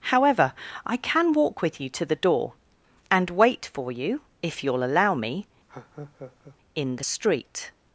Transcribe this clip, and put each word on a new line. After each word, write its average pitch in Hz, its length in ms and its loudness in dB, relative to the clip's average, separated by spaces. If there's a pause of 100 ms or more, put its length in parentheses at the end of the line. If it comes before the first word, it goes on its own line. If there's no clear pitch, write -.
However, 254 500 4 (280)
I 240 140 -4
can 330 340 2
walk 302 300 2
with 165 180 -2
you 135 120 -6
to - 160 -6
the 156 80 2
door, - 400 0 (560)
and 185 180 2
wait 214 420 2
for 127 200 -6
you 147 300 -4 (200)
(if - 220 -8
you'll 127 200 0
allow 175 300 2
me) 131 340 -4 (1300)
in 131 220 -4
the 131 100 -8
street. - 680 -4 (200)